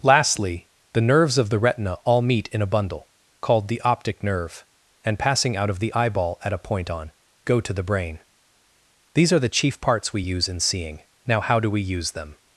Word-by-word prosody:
Lastly, 90 -4 +4 0.3
the 115 - +2
nerves 140 +4 +5
of 125 -7 +2
the 110 - +2
retina 105 -6 0
all 120 0 +4
meet 120 -4 +1
in 110 -2 -4
a 105 - 0
bundle, 100 -2 -3 0.3
called 110 -4 +2
the 115 +3 -3
optic 120 -4 -1
nerve, 90 -5 -4 0.4
and 110 -2 -1
passing 135 -3 +2
out 100 +1 -1
of 100 - -3
the 110 +3 -3
eyeball 105 -7 -1
at 105 - -3
a - - -3
point 90 -1 -5
on, 80 -2 -8 0.3
go 120 -1 +2
to 100 - -5
the 100 0 -4
brain. 90 -5 -3 0.9
These 170 +4 +5
are 165 - +6
the 120 - 0
chief 140 -4 +1
parts 115 -4 0
we 105 - -2
use 90 0 -1
in 90 -2 -8
seeing; 80 -4 -1 0.2
now - - +2
how 115 -2 +2
do 110 -1 0
we 105 0 -1
use 90 -4 -3
them? 75 -2 -12
105 Hz, 210 wpm, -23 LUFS, 90-120 Hz, 0.9 s, are